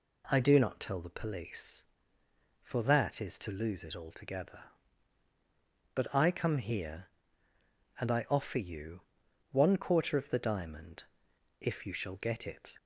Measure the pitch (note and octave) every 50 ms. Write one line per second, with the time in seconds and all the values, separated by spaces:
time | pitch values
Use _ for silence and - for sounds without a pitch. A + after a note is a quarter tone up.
0 | _ _ _ _ _ - C#3+ C3 B2+ C#3+ C#3+ C#3 B2 G2+ - - - - G2+ F2+
1 | E2+ E2+ _ - - A2 G2+ F2+ D#2+ - - - - - - - _ _ _ _
2 | _ _ _ _ _ _ _ _ _ _ _ _ _ - - A#2+ A2 B2 D3 C#3+
3 | A2 - - - G#2+ F#2 - - - - G2 F#2+ A2+ A2+ G2 E2+ - D#2+ D#2 F2+
4 | E2 D#2+ - - G2+ - F#2+ F#2 F2 - - - - - _ _ _ _ _ _
5 | _ _ _ _ _ _ _ _ _ _ _ _ _ _ _ _ _ _ _ C3
6 | B2+ - - C#3 D3+ F3 F3 - - E3 D3+ C#3 G2 G#2 A#2+ G2+ E2+ D2+ D#2 E2+
7 | F#2+ _ _ _ _ _ _ _ _ _ _ _ _ _ _ _ _ _ _ -
8 | B2 A#2 A#2+ A#2 A2+ - C#3+ C#3+ - - - B2+ G2 F2 E2+ D2+ D2+ D#2+ E2+ F2+
9 | _ _ _ _ _ _ _ _ _ _ - C3 C#3+ F3+ G3 - - - F3+ E3
10 | D3+ - - C#3+ C3+ - - B2 - A2+ G#2+ F#2+ F2 D#2+ D#2 D2+ D#2+ E2+ D#2+ -
11 | - _ _ _ _ _ _ _ _ _ _ _ - A#2 - - - G2+ F2+ -
12 | - G2 F#2+ G2 - A2+ A#2 - - G2+ - - - - - - _